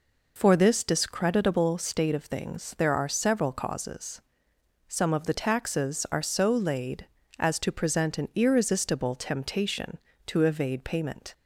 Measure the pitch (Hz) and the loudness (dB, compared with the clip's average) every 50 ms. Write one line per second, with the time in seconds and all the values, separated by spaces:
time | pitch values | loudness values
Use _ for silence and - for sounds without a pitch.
0 | _ _ _ _ _ _ _ - - 202 185 160 185 175 156 - - - 165 160 | _ _ _ _ _ _ _ 4 6 6 8 8 8 4 4 2 0 0 0 0
1 | - - - - 185 170 180 208 202 196 180 175 165 165 170 175 - - - - | 0 -4 -4 -2 -2 2 2 2 2 2 2 2 2 2 0 -2 -4 -4 -2 0
2 | 160 156 151 147 - - - - - - - - - - - - 165 151 143 139 | 0 0 0 -2 -4 -6 -8 -8 -8 -10 -10 -10 -12 -14 -4 0 0 2 2 0
3 | 139 139 - - - 208 220 208 165 131 131 - - - - - - - - - | 0 -2 -4 0 2 0 2 2 0 -2 -2 -4 -6 -6 -6 -8 -8 -10 -10 -12
4 | - - - - _ _ _ _ _ _ _ _ _ _ _ _ _ _ - - | -12 -14 -14 -16 _ _ _ _ _ _ _ _ _ _ _ _ _ _ -2 0
5 | 185 165 160 151 156 - 156 - - 220 220 247 - - - 147 139 135 151 - | 0 2 2 0 0 -2 -4 -2 0 0 0 0 -2 -2 -2 -2 -2 -2 -4 -6
6 | - - 160 156 156 - - - 190 214 240 240 202 165 143 131 127 127 135 - | -6 -4 -4 -4 -4 -4 0 2 2 2 2 2 0 0 -2 -2 -4 -6 -8 -10
7 | - _ _ _ _ _ - - - 160 156 - - 185 - - - 160 - 165 | -12 _ _ _ _ _ -6 0 0 0 0 0 -2 -4 -2 0 -2 0 2 2
8 | 160 156 156 - 147 - _ 202 226 254 269 247 214 - 185 196 - - 165 135 | 0 0 0 -4 -6 -2 _ 2 4 6 6 4 4 4 0 0 0 -2 -2 0
9 | - 123 127 - - - 147 135 135 - - - - - - - - - - - | 0 -2 -2 -4 -4 -4 -4 -4 -4 -4 -2 -2 -2 -2 -4 -6 -8 -10 -10 -16
10 | _ _ _ _ _ - - 170 156 160 151 156 143 131 131 131 _ - - 165 | _ _ _ _ _ -4 2 4 4 4 2 0 -2 -2 -2 -6 _ -4 -4 -2
11 | 160 139 - - _ - - _ _ | -2 -4 -6 -10 _ -18 -18 _ _